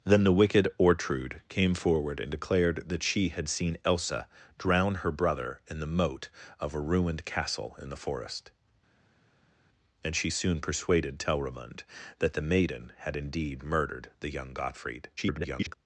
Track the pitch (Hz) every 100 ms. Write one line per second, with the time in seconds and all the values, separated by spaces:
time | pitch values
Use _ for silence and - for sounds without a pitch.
0 | - 104 98 90 104 107 90 - 90 85
1 | - 67 65 - _ - 92 90 92 80
2 | 73 71 60 76 - 95 87 82 80 85
3 | - 104 90 82 76 - 85 82 87 85
4 | - 60 - - - - 92 90 98 92
5 | - 76 85 71 62 67 _ 78 76 85
6 | 82 67 - - - - 73 76 73 90
7 | 87 78 - - 73 - 57 - 69 62
8 | - 65 55 - - _ _ _ _ _
9 | _ _ _ _ _ _ _ _ _ _
10 | 82 80 85 - 95 80 - 76 - 87
11 | 71 69 - 73 67 62 58 - - -
12 | - - 80 - 78 92 85 62 64 -
13 | 78 73 71 82 76 65 71 80 71 -
14 | - _ 76 71 65 65 65 - 62 58
15 | - - - 73 - 65 - -